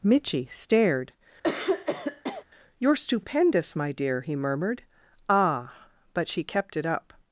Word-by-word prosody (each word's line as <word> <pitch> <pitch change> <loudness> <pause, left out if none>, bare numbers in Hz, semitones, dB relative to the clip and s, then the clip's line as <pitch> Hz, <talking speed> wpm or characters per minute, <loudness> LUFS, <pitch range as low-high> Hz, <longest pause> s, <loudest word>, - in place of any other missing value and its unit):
Mitchy 200 - +3
stared. 190 - +3 1.7
"You're 280 +4 +5
stupendous, 275 - +2
my 145 -2 -2
dear!" 135 -2 -2
he 150 0 -4
murmured. 145 - -1 0.5
Ah 180 -11 +4 0.4
but 175 -2 0
she 170 - -2
kept 195 +3 -3
it 155 +1 -2
up. 160 -1 -3
170 Hz, 115 wpm, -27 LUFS, 140-220 Hz, 1.7 s, You're